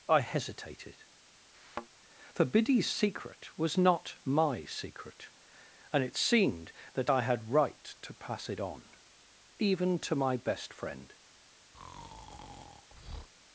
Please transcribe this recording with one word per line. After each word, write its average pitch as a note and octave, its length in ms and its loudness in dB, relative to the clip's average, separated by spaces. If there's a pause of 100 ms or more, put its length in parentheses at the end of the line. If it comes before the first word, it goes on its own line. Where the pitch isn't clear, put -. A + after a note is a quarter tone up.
I D#3 140 6
hesitated, - 800 -6 (1300)
for - 120 4
Biddy's A3 460 4
secret - 680 -2
was D#3+ 200 2
not F3+ 460 4
my C3+ 400 2
secret, - 680 -12 (640)
and C#3 120 2
it B2+ 120 -6
seemed A2+ 560 2 (220)
that B2+ 160 0
I C3+ 140 4
had A#2 300 0
right C#3 320 2 (180)
to - 120 -14
pass - 360 -8
it G#2 100 -4
on, E2+ 280 -8 (720)
even F3+ 400 2
to - 160 -2
my C3 220 2
best - 360 -4
friend. C#2 400 -10 (2500)